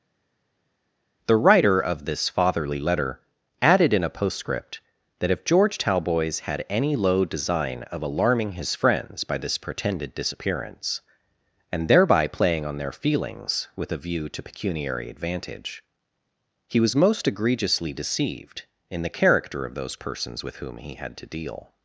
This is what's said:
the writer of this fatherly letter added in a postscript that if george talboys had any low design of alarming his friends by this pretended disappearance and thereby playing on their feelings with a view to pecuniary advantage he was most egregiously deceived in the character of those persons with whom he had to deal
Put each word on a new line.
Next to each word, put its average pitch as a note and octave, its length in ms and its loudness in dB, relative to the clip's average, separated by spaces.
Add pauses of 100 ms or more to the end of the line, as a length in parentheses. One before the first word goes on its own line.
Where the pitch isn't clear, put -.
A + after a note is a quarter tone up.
(1300)
the A2+ 100 6
writer A#2 420 6
of D2+ 260 -2
this D2+ 240 -4
fatherly E2 500 0
letter D2 420 0 (400)
added D#3+ 320 4
in F#2+ 100 4
a D#2+ 60 0
postscript - 720 -4 (380)
that F2+ 120 0
if F2+ 140 0
george G3 320 4
talboys E2 640 0
had D2 260 -4
any C#3 280 0
low F#2+ 300 4
design C#2+ 580 -2
of E2 180 -8
alarming G2 520 2
his E2 200 -6
friends - 500 0
by C#2+ 140 -4
this C#2 220 -4
pretended D2+ 560 -4
disappearance - 880 -6 (680)
and E2 160 -2
thereby A#2 400 6
playing E2 380 2
on D2 120 -4
their C#2+ 140 -4
feelings C#2 840 -2
with E2 160 -6
a E2+ 60 -2
view D#2+ 320 -4
to - 140 -10
pecuniary C#2 680 -4
advantage A#1+ 760 -8 (840)
he - 120 2
was A2+ 160 2
most F#3+ 320 2
egregiously G#2 680 -2
deceived D2 720 -6 (260)
in F2 140 -4
the E2+ 60 -2
character F#2 560 2
of B1+ 100 -10
those C2 200 -6
persons - 480 -8
with C2+ 120 -8
whom A#1+ 240 -10
he C#2 160 -10
had A#1+ 220 -10
to - 100 -14
deal D#2 440 -8 (140)